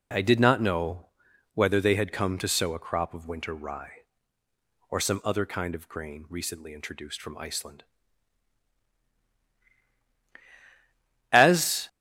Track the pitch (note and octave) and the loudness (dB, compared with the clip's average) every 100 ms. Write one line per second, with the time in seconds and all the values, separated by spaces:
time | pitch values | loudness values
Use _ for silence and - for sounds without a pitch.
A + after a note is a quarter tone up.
0 | _ G#2 G2 A#2 B2 B2 A2 E2+ E2 F2 | _ -2 4 6 6 6 2 0 -2 -6
1 | - _ _ _ _ - G2+ G2+ G2+ G2+ | -14 _ _ _ _ 0 2 4 4 2
2 | G2 - G2 F#2 G2+ - F2+ E2 - F2 | 0 -2 -2 -2 -2 -2 -2 -6 -4 -4
3 | E2+ E2+ E2 E2 E2 D#2 D2 C#2+ C#2 - | -4 -8 -12 -10 -10 -10 -10 -10 -14 -20
4 | _ _ _ _ _ _ _ _ _ F2+ | _ _ _ _ _ _ _ _ _ -4
5 | - G2 G#2+ G2+ G2 - F2 E2 - - | -2 -2 -2 -2 -2 -4 -6 -6 -10 -10
6 | D#2 D2 D#2 F2 - E2 D#2 D2+ - D2 | -10 -14 -12 -8 -8 -10 -14 -16 -16 -14
7 | D2 - - D2+ D#2 - C#2+ D2 _ _ | -14 -12 -12 -12 -10 -10 -10 -20 _ _
8 | _ _ _ _ _ _ _ _ _ _ | _ _ _ _ _ _ _ _ _ _
9 | _ _ _ _ _ _ _ _ _ _ | _ _ _ _ _ _ _ _ _ _
10 | _ _ _ - - - - - _ _ | _ _ _ -20 -20 -20 -20 -20 _ _
11 | _ _ _ A#2 D3 F3 - - - _ | _ _ _ 8 8 6 0 -4 -6 _